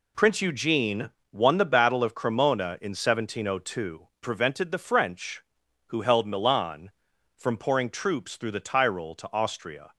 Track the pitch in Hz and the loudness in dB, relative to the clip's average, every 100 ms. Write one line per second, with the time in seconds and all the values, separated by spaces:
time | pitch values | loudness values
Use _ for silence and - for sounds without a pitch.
0 | _ - 214 - 185 131 147 151 110 101 | _ 2 2 4 -4 -2 0 2 0 -2
1 | 113 _ _ 98 123 180 185 127 120 127 | -8 _ _ 4 4 4 4 6 6 4
2 | 117 - 123 113 143 113 90 87 101 95 | 0 0 -2 2 2 2 -2 -6 -8 -2
3 | 123 113 110 120 104 95 - 123 98 80 | 0 0 -2 -4 -2 -4 -4 -6 -6 -8
4 | _ _ - 101 123 139 180 180 - 240 | _ _ -8 0 0 0 -6 -6 0 0
5 | 107 90 - - _ _ _ _ _ 113 | 0 -4 -12 -14 _ _ _ _ _ -4
6 | 104 117 104 101 113 135 85 76 92 _ | 4 4 4 0 2 2 -2 -8 -16 _
7 | _ _ _ _ 127 113 - 131 123 - | _ _ _ _ -4 -2 0 0 0 -4
8 | 196 143 - - 113 101 - 131 127 92 | -4 -4 -6 -10 -6 -6 -2 2 2 0
9 | 80 82 - 107 110 - 110 73 71 | -8 -12 -6 -2 -2 -4 -12 -14 -18